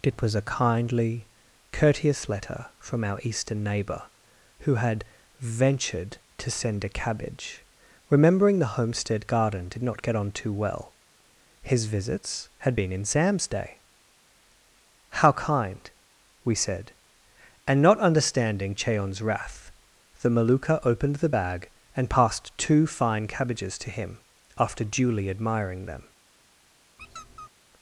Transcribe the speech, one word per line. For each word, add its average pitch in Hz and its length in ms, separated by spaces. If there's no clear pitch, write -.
It - 160
was 110 140
a 107 80
kindly, 117 840
courteous 147 560
letter - 400
from 117 240
our 101 180
Eastern 107 420
neighbour, 101 460
who 139 140
had 110 300
"ventured 117 800
to - 120
send 104 360
a 101 40
cabbage, - 760
remembering 185 500
the 123 200
homestead 117 480
garden 104 400
did 113 160
not 120 180
get 117 140
on 101 160
too 107 220
well." 101 420
(His 117 260
visits 107 600
had 127 180
been 95 180
in 95 120
Sam's 175 420
day). - 340
"How - 220
kind!" 123 580
we 120 80
said, 98 400
and 139 140
not 185 160
understanding 117 760
Cheon's 101 480
wrath, - 480
the 123 80
Maluka 120 560
opened 135 300
the 147 200
bag, 90 380
and 127 160
passed - 480
two 156 260
fine 110 440
cabbages 117 500
to 117 120
him 101 280
after - 260
duly 107 480
admiring 98 540
them. 78 240